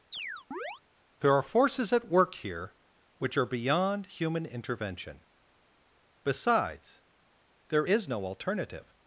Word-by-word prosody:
There 140 -1 +7
are 140 - +5
forces 250 - +3
at 235 -1 +3
work 185 +1 +5
here 90 -5 -8 0.4
which - - -2
are - - +5
beyond 175 +12 +1
human 165 -3 -3
intervention. 115 -7 -7 1.0
Besides, - - 0 0.7
there 150 0 +3
is 200 +5 +2
no 115 -6 -3
alternative. 95 0 -5
150 Hz, 105 wpm, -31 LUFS, 120-195 Hz, 1.0 s, There